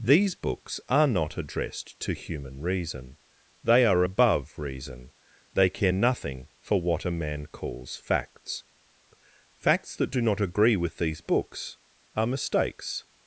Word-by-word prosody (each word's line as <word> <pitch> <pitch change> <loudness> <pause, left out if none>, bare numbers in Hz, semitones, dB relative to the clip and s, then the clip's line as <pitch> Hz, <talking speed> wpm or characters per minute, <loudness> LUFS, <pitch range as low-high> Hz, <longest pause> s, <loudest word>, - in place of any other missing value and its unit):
These 175 - +6
books - - -4
are 145 +4 +6
not 90 - 0
addressed 75 -5 -5
to - - -1
human 70 -4 -8
reason. 80 -6 -3 0.5
They 120 +2 +7
are 90 -5 +5
above 90 - +3
reason. 65 -3 -8 0.4
They 95 -1 +5
care 95 0 +2
nothing 95 - 0
for 100 - +2
what 85 -1 0
a 90 - 0
man 75 -3 -4
calls 65 +1 -7
"facts." - - -3 0.9
Facts - - +2
that - - -1
do 125 -2 +1
not 110 -3 +2
agree 105 +4 +4
with 85 -2 -2
these 80 -2 -1
books - - -2 0.4
are 110 +1 +2
mistakes. 130 +3 -1
90 Hz, 140 wpm, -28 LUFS, 75-110 Hz, 0.9 s, They